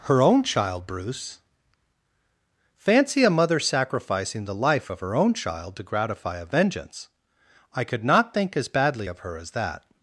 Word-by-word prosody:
Her 135 -3 +4
own 255 - +6
child, 95 - -2
Bruce? 105 +8 -9 1.3
Fancy 275 +5 +4
a 235 - +8
mother 165 -2 +3
sacrificing 130 -8 -2
the 100 -1 -7
life 135 0 +1
of 95 -1 -9
her 95 +2 -6
own 185 - +3
child 85 - -7
to 105 - -11
gratify 105 -3 -4
a 85 - -11
vengeance! 180 - -2 0.6
I - - -2
could - - -6
not 230 0 +4
think 200 -3 -1
as 145 -6 -2
badly 135 -8 0
of 90 0 -11
her 85 -3 -10
as 80 0 -13
that." - - -5
125 Hz, 170 wpm, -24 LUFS, -, 1.3 s, a